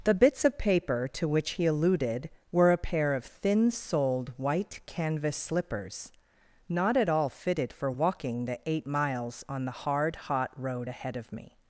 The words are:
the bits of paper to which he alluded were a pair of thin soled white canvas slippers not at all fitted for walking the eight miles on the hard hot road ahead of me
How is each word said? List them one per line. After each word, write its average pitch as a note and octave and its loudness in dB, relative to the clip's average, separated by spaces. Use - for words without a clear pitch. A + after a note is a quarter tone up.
the G#3+ 4
bits A#3+ 6
of C#4 4
paper C3+ 2
to - -2
which D3+ 2
he E3+ -2
alluded D3+ 2
were F3 6
a F3 4
pair D3+ 0
of C3 -2
thin G#3+ 0
soled C3 -2
white C#3+ -2
canvas D#3 -4
slippers - -6
not F#3 0
at A3+ 4
all D#3 2
fitted D#3+ -4
for C#3 -4
walking B2+ -2
the A#2+ -6
eight D#3+ -2
miles C3+ -4
on C3+ -6
the B2+ -6
hard D3+ -2
hot C3 -2
road B2+ -6
ahead B2 -8
of A#2 -8
me - -14